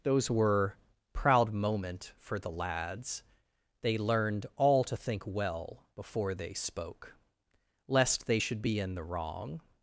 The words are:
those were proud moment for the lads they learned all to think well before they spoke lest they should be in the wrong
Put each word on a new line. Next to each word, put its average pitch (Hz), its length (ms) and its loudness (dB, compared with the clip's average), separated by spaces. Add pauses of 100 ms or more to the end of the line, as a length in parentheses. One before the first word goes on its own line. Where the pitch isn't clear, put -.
those 135 280 2
were 104 460 4 (360)
proud 120 400 4
moment 101 640 -4
for - 220 -6
the 95 100 -8
lads 85 720 -6 (580)
they 113 160 0
learned 107 480 0 (100)
all 139 300 6
to - 100 -4
think 113 300 -4
well 92 720 -4
before 101 380 -4
they 87 200 -6
spoke - 640 -8 (720)
lest 131 380 2
they 110 140 2
should 110 240 -2
be 110 180 0
in 92 160 -2
the 87 80 -6
wrong 87 580 -6 (220)